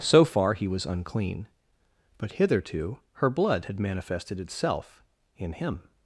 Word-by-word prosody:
So 160 +1 +10
far 105 -8 +3
he 100 - -3
was 95 -1 -2
unclean; 95 +4 -4 0.7
but - - -7
hitherto - - +1
her 135 - +3
blood 185 - +2
had 100 - -7
manifested 95 -1 -4
itself 95 - -3 0.3
in 80 - -6
him. - - -5
95 Hz, 140 wpm, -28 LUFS, 90-110 Hz, 0.7 s, So